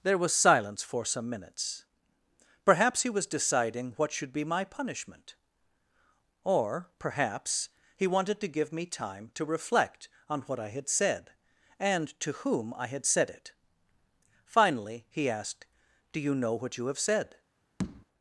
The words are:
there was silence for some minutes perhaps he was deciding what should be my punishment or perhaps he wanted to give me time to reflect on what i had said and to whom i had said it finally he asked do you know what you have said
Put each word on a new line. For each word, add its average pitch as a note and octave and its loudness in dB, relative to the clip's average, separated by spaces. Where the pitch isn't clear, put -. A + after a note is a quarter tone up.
there G3 4
was E3+ 2
silence A2+ 6
for A#2 -4
some A#2 -4
minutes - -8
perhaps G3 6
he B3 0
was G3+ -2
deciding B2 0
what D3+ 0
should C3 -8
be D3 -4
my E3+ -2
punishment F#3+ -10
or D#3 0
perhaps C3 -2
he F#3+ 0
wanted F#3+ 0
to G#3 -2
give D3+ -2
me E3 -6
time G#2+ -8
to D#3 -4
reflect D#3+ 0
on D3 -2
what B2 -6
i G#2+ -6
had C3 -8
said D#3+ -2
and F3+ -2
to D3+ -4
whom C3 -2
i A#2+ -6
had C3+ -8
said - 2
it - -18
finally A#2+ 2
he D3 0
asked - -6
do E3 -4
you C#3+ 0
know A#2+ 0
what A#2 -6
you A#2+ -4
have C#3 -4
said - 0